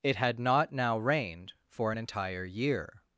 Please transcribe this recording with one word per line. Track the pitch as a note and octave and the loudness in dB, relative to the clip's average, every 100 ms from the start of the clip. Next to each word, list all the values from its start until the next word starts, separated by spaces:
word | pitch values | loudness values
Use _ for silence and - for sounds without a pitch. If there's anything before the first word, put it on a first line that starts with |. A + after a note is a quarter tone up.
It | C#3+ | 2
had | C3 B2 A#2+ | 2 0 2
not | B2 C3+ D#3+ | 4 4 4
now | C3+ B2 A2+ | 0 0 2
rained | A#2 D3+ G2+ E2 F#2 - _ | 2 0 -2 -8 -14 -18 _
for | - A2 | -2 -2
an | A2 | 0
entire | A2+ G2+ F#2+ F#2 | -4 -4 -4 -4
year. | F#2 G2 C3+ A#2 - - _ | -6 -2 0 0 -4 -14 _